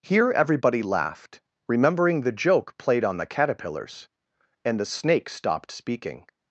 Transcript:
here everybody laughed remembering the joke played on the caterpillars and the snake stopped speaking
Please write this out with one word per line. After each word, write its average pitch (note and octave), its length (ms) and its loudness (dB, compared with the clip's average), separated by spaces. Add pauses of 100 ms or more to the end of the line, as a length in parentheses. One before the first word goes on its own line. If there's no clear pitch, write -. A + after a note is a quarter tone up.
here A3+ 280 2
everybody B2 500 2
laughed F2 600 -4 (260)
remembering E3 540 2
the B2 100 0
joke C#3 460 0
played A#2+ 260 2
on G2 140 -2
the E2+ 100 -4
caterpillars F#2 800 -4 (560)
and A2+ 140 0
the G2+ 60 0
snake - 440 -2
stopped - 420 -6
speaking - 540 -8 (240)